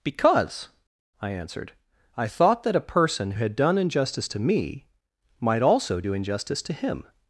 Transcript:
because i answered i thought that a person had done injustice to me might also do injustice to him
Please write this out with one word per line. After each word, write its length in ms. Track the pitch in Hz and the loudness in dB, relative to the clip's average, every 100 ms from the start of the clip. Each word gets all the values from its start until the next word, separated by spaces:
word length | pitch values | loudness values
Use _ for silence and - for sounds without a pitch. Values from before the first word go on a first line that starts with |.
because 640 | - - 302 302 85 - - _ _ _ _ _ | -6 2 4 4 0 -6 -16 _ _ _ _ _
i 100 | 101 | -6
answered 440 | 95 80 - - _ _ _ _ - | -6 -6 -10 -12 _ _ _ _ -6
i 100 | 113 | -6
thought 360 | - 175 226 | 4 4 4
that 120 | 240 | 0
a 160 | 180 - | 0 0
person 420 | 180 160 - 98 101 | 2 2 2 -4 -2
had 200 | 110 107 | -2 2
done 220 | 147 190 | 2 2
injustice 500 | 185 147 135 - - | 2 0 0 -4 -6
to 180 | 104 113 | -2 0
me 440 | 214 80 - _ _ _ _ _ _ | 0 -2 -10 _ _ _ _ _ _
might 220 | 117 113 | 0 4
also 400 | 131 170 - 90 | 4 4 0 -2
do 120 | 98 | -2
injustice 520 | 98 98 101 - - | -4 -2 -6 -4 -8
to 100 | - | -6
him 320 | 147 269 131 - _ | -6 -6 -6 -10 _